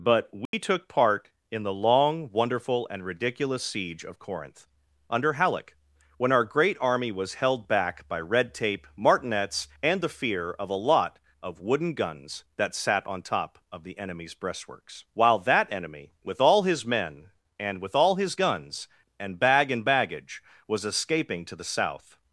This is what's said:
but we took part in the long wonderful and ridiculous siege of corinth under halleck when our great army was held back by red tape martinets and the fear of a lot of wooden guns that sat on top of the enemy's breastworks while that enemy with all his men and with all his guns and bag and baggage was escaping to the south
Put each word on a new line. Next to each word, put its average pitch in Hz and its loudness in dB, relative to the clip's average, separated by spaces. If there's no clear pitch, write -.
but 113 4
we 104 -8
took 185 -2
part 110 2
in 110 -6
the 101 -2
long 135 4
wonderful 120 0
and 95 -8
ridiculous 123 -4
siege 85 -8
of 92 -14
corinth 78 -10
under 127 0
halleck 139 -2
when 127 2
our 123 6
great 156 2
army 123 2
was 95 -4
held 131 0
back 92 0
by 85 -4
red 117 0
tape 104 -4
martinets 113 0
and 175 2
the 165 -2
fear 92 -4
of 98 -6
a 95 -2
lot 117 2
of 87 -10
wooden 147 0
guns 78 -6
that 98 -2
sat 101 0
on 95 -6
top 90 -4
of 87 -14
the 92 -14
enemy's 85 -10
breastworks - -12
while 113 6
that 139 2
enemy 78 -10
with - -4
all 180 6
his 170 0
men 87 -2
and 101 -4
with 95 -8
all 175 4
his 190 -4
guns 92 -4
and 98 -8
bag 135 4
and 120 -2
baggage 110 -2
was 104 -2
escaping 107 -4
to 90 -12
the 85 -14
south - -6